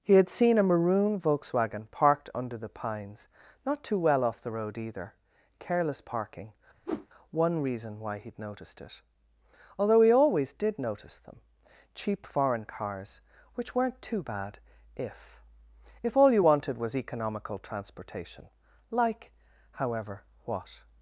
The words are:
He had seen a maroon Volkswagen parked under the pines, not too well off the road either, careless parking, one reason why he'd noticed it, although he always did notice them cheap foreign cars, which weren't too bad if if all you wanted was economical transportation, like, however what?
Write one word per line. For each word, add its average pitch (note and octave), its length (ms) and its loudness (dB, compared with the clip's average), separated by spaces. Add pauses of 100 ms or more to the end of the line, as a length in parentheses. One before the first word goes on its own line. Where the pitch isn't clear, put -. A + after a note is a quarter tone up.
He G3+ 100 4
had F#3+ 160 8
seen A#3 280 4
a G#3 60 6
maroon F#3+ 560 4
Volkswagen A#2 720 -2
parked C#3+ 420 4
under B2 240 -6
the G#2+ 120 -10
pines, G#2+ 580 -8 (380)
not C#4+ 180 -4
too G3+ 160 -2
well D3 240 4
off A2+ 180 -2
the A#2 100 -6
road G#2+ 260 -6
either, G#2+ 360 -8 (460)
careless E3+ 420 -4
parking, A2 520 -8 (760)
one E3 300 0
reason A2+ 400 -4
why G#2 200 -6
he'd - 180 -14
noticed G#2 420 -12
it, - 220 -18 (760)
although G#3+ 220 4
he A3+ 100 8
always A#3+ 440 4
did G#3+ 240 -4
notice A2+ 400 -6
them - 240 -20 (520)
cheap - 320 -4
foreign B2+ 380 0
cars, G2+ 560 -8 (360)
which - 180 -8
weren't B3 260 -2
too G#3 220 -4
bad G2+ 380 -8 (360)
if - 460 -12 (600)
if A#3 140 -4
all C4+ 160 8
you G#3+ 100 4
wanted D3 380 4
was A#2 180 -4
economical A2 640 -6
transportation, - 920 -12 (440)
like, A3+ 400 -2 (400)
however A2 520 -6 (200)
what? - 400 -8 (180)